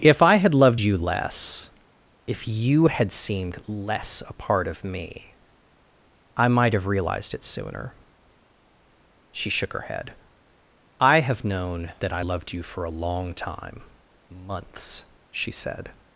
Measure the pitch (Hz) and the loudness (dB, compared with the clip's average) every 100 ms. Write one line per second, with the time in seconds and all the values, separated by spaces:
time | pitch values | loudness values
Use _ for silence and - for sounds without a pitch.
0 | 151 143 170 202 190 139 135 117 104 95 | 6 8 6 6 6 8 6 6 2 2
1 | 87 87 - - - - - _ _ _ | 0 -2 -2 0 0 -2 -6 _ _ _
2 | _ _ - 117 - 110 120 147 165 - | _ _ -8 -6 -4 -2 2 6 4 4
3 | 107 - - 98 90 - - 104 101 107 | 0 0 0 -2 -4 -8 -8 -8 -4 -2
4 | - - - - - 101 87 82 98 92 | 0 0 -2 -12 0 0 0 -6 -8 -8
5 | 80 - - _ _ _ _ _ _ _ | -10 -14 -20 _ _ _ _ _ _ _
6 | _ _ _ - 120 120 120 104 92 98 | _ _ _ 0 4 4 4 2 0 -2
7 | 85 50 - - - - 50 50 - - | 0 -4 -6 -6 -4 -6 -8 -10 -12 -16
8 | _ _ _ _ _ _ _ _ _ _ | _ _ _ _ _ _ _ _ _ _
9 | _ _ _ - 101 - - - - 50 | _ _ _ -8 -4 -2 -4 -6 -8 -10
10 | 50 - _ _ _ _ _ _ _ _ | -10 -16 _ _ _ _ _ _ _ _
11 | 131 160 127 117 107 92 90 85 85 - | 6 6 4 -2 -2 -2 -4 -6 -8 -6
12 | 92 87 90 90 - 90 82 - 85 80 | -4 -2 -2 -4 -4 -10 -8 -6 -6 -4
13 | 85 90 90 80 - - - - - - | -4 -2 -4 -6 -8 -10 -12 -16 -20 -20
14 | _ _ _ 92 92 92 - - - - | _ _ _ -18 -10 -10 -10 -6 -4 -4
15 | - _ _ - - - - - 82 - | -8 _ _ -6 -6 -4 -6 -8 -14 -18
16 | _ | _